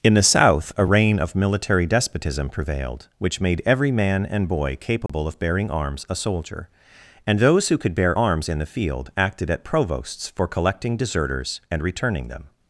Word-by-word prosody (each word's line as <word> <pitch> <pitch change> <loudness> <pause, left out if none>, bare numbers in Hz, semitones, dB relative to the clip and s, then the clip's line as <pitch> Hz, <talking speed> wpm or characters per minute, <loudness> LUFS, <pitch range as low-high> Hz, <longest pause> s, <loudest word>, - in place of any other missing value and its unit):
In 110 -1 +7
the 105 - +6
South, 80 -6 +6
a 100 - +4
reign 105 +1 +5
of 85 +3 -3
military 100 -2 +1
despotism 75 -2 -1
prevailed, 65 -3 -7
which - - -3
made 90 -3 0
every 135 +3 +3
man 100 -3 +1
and 100 -4 -2
boy 75 -7 -3
capable 80 - -3
of 80 0 -8
bearing 95 +5 -1
arms 70 -3 -5
a 95 - -5
soldier; 90 -5 -5 0.6
and 105 -1 +3
those 165 - +5
who 160 - +3
could 90 - -3
bear 90 +2 +2
arms 85 -8 +1
in 85 -3 -3
the 75 - -4
field 65 0 -5
acted 95 0 0
at - - -2
provosts - - -3
for - - -2
collecting 95 +7 -2
deserters 75 - -3
and 85 -3 -2
returning 90 -7 -3
them. - - -14
90 Hz, 185 wpm, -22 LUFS, 80-105 Hz, 0.6 s, In